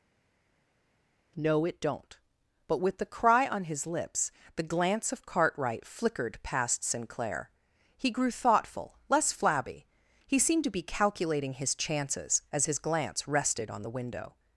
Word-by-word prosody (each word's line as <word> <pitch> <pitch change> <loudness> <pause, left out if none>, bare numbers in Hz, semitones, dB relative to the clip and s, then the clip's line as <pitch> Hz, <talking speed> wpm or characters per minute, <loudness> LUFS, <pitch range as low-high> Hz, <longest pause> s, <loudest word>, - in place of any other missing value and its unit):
"No, 155 0 +2
it 175 - -4
don't!" - - -5 0.5
But - - 0
with 190 +1 0
the 215 - -3
cry 235 +5 +5
on 195 - -3
his 155 -1 -4
lips, 165 -2 -1 0.3
the 170 - -1
glance 180 +9 0
of 260 - -8
Cartwright - - +1
flickered 230 -2 -3
past - - 0
Sinclair. - - -4 0.5
He 260 - 0
grew 255 +2 0
thoughtful, - - +1
less 290 +2 +5
flabby. - - 0 0.4
He 275 - +3
seemed 325 +4 +5
to 275 - 0
be 180 -3 -4
calculating 160 -9 0
his 135 -2 0
chances 145 -3 0
as 145 -2 +3
his 150 -4 0
glance 155 -3 -2
rested 145 -7 +1
on 100 +1 -9
the 115 - -8
window. 125 0 -8
170 Hz, 150 wpm, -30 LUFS, 145-225 Hz, 0.5 s, cry